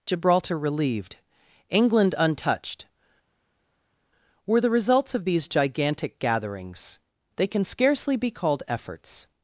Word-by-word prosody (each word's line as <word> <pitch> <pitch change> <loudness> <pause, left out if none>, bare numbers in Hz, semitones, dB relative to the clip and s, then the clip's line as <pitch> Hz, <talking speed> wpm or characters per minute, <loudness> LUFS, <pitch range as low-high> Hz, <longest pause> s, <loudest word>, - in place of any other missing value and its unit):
Gibraltar 180 -2 +2
relieved, 145 -10 -3 0.5
England 215 -2 +4
untouched, 160 -4 -1 1.6
were 230 +3 +3
the 245 - +2
results 255 +3 +2
of 190 - -4
these 170 -4 0
gigantic 150 +1 -1
gatherings; 100 -5 -5 0.4
they 190 - +1
can 205 -1 -1
scarcely 270 +6 +1
be 245 -1 -3
called 150 -7 -2
efforts. 120 -1 -9
175 Hz, 110 wpm, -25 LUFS, 145-230 Hz, 1.6 s, England